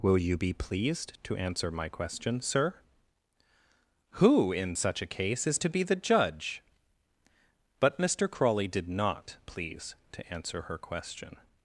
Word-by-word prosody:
"Will 95 -1 +6
you 90 0 +1
be 90 +2 -1
pleased 115 - -3
to - - -4
answer 90 -1 -2
my 80 -1 -5
question, 115 +9 -4
sir? 135 +1 +1 1.4
Who, 95 - +7
in 95 -2 -2
such - - 0
a - - -5
case, 110 +9 -2
is 150 -1 +3
to 175 - +1
be 185 +3 +1
the 190 +1 +2
judge?" 185 - +2 1.2
But 135 +5 +4
Mister 180 +2 +2
Crawley 110 - +2
did 90 -2 -4
not 100 +1 -2
please 85 -3 -8 0.2
to - - -12
answer - - -6
her - - -8
question. - - -9
100 Hz, 150 wpm, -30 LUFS, 90-145 Hz, 1.4 s, Who